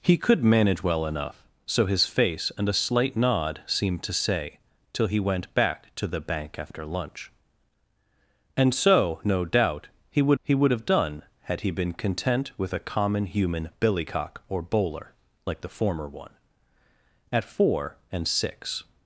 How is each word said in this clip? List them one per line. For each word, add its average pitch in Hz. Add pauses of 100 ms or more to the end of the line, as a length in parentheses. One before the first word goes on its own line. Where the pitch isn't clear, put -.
He 175
could 180
manage 110
well 82
enough 73 (220)
so -
his 92
face 92
and 101
a 101
slight 123
nod 95
seemed 90
to -
say 85 (360)
till 113
he 104
went 95
back 98
to 104
the 82
Bank 76
after 78
lunch. 80 (1300)
And 131
so, 110
no 95
doubt, 85 (220)
he 147
would 139
he 143
would 139
have 113
done 80 (200)
had -
he 98
been 87
content 123
with 92
a -
common 104
human 85 (100)
billycock 87 (100)
or 92
bowler, 87 (340)
like 87
the -
former 82
one, 71 (960)
at 117
four 90 (120)
and 85
six. - (220)